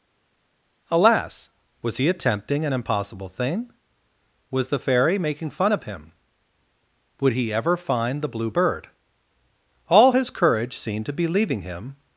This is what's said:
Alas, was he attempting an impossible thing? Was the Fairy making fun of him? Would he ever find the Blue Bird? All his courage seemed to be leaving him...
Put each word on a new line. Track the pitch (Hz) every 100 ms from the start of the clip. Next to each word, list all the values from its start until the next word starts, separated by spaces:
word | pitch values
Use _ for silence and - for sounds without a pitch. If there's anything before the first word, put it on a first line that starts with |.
| _ _ _ _ _ _ _ _ _
Alas, | 165 208 214 80 - - _ _ _
was | 117 110
he | 139
attempting | 185 127 104 - 143 156
an |
impossible | 131 - 104 98 95 95
thing? | - 127 190 240 _ _ _ _ _ _ _ _
Was | 131 127
the | 135
Fairy | - 123 143 190
making | 160 143 160
fun | - 196
of | 202
him? | - 87 78 _ _ _ _ _ _ _ _ _ _ _
Would | 135
he | 117 113
ever | 107 139 175
find | - 120 117 143
the | 135
Blue | 113 113
Bird? | 170 180 82 - _ _ _ _ _ _ _ _ _ _
All | 180 254
his | 247 247
courage | - 165 110 123 -
seemed | - 104 110
to |
be | 143 165
leaving | 180 214 117
him... | 87 87 120 135 _